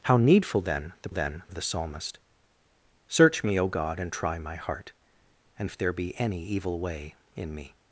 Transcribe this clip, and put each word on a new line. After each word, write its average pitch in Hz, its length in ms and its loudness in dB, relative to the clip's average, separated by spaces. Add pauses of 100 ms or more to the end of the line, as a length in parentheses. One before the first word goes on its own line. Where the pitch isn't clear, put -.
How 127 140 6
needful 131 440 6
then, 80 400 -4
the - 100 -10
then 78 340 -4
of - 80 -18
the 78 80 -8
Psalmist,' 80 560 -6 (880)
Search 160 360 6
me, 101 160 2
O 92 80 2
God, 82 320 -4
and 87 120 -6
try 82 260 -4
my 82 180 -10
heart, - 360 -8 (640)
and 98 120 -4
if - 140 -6
there 90 140 0
be 90 280 -6
any 104 240 -2
evil 92 360 -2
way 80 360 -8 (180)
in 80 200 -8
me.' 76 240 -14 (140)